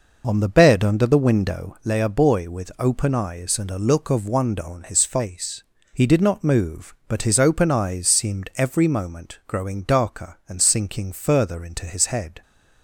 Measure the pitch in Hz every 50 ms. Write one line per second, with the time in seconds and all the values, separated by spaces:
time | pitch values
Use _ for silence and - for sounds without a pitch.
0 | _ _ _ _ - 120 107 104 104 98 - 165 170 156 113 95 104 104 107 107
1 | 123 117 143 147 131 127 113 104 95 - 87 87 87 98 - - _ 110 110 110
2 | 110 107 101 139 151 151 120 92 85 85 85 90 92 - - - 127 127 123 -
3 | - 143 131 123 104 87 85 87 87 90 - - 104 95 95 92 101 113 147 151
4 | - - 139 120 101 104 117 135 127 120 104 - 82 85 87 87 - - 110 -
5 | - - - 131 120 98 90 - - - - - _ _ _ _ _ _ - -
6 | 127 120 156 165 196 208 190 - - 151 139 120 92 80 80 82 - - - _
7 | _ _ 117 107 - 117 104 123 131 151 160 - 175 165 143 117 101 92 92 90
8 | 87 - - - - 104 101 98 92 - _ - 131 135 - 165 165 165 147 110
9 | 92 87 82 85 - - - _ _ - - 95 95 98 95 101 92 - 135 131
10 | 117 101 _ - 87 - - _ _ - 92 90 - - - 117 104 95 - -
11 | 98 95 87 - - - 147 139 113 85 87 85 85 85 85 - - 82 - 87
12 | - - - 117 90 78 - - _ _ _ _ _ _ _ _